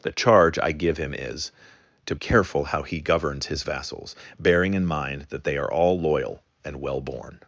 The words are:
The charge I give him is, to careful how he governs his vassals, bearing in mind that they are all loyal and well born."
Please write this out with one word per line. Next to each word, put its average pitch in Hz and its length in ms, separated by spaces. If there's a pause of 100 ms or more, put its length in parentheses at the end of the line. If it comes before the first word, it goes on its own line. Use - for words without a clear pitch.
The - 100
charge 90 460
I 80 140
give 80 260
him 71 160
is, 64 380 (560)
to 80 80
careful 76 520
how 76 160
he 80 180
governs 78 460
his 76 160
vassals, 69 540 (240)
bearing 90 320
in 95 140
mind 71 420
that 73 160
they 71 140
are 69 120
all 87 300
loyal 69 420 (220)
and 71 160
well 69 220
born." 62 460